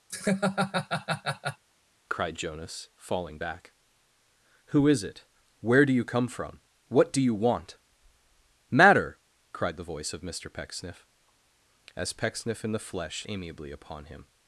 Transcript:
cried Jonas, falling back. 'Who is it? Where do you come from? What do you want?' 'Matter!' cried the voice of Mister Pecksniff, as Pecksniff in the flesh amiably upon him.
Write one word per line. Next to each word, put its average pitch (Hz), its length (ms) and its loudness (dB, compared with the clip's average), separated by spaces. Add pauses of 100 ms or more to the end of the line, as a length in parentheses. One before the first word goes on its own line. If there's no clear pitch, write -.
(2000)
cried 85 260 -4
Jonas, 80 600 -10
falling 82 440 -6
back. 82 360 -10 (920)
'Who 147 200 4
is 131 160 6
it? - 220 -12 (360)
Where 127 240 8
do 131 80 4
you 120 120 2
come 123 220 0
from? - 340 -10 (280)
What 147 240 4
do 139 80 2
you 120 140 4
want?' 101 420 0 (960)
'Matter!' 131 480 6 (340)
cried 85 240 -4
the 87 60 -12
voice 78 300 -8
of 85 100 -12
Mister - 260 -10
Pecksniff, - 580 -14 (880)
as - 180 -6
Pecksniff - 520 -6
in 107 80 -2
the 107 60 -2
flesh - 480 -8
amiably 80 460 -10
upon 73 340 -14
him. 73 240 -18 (180)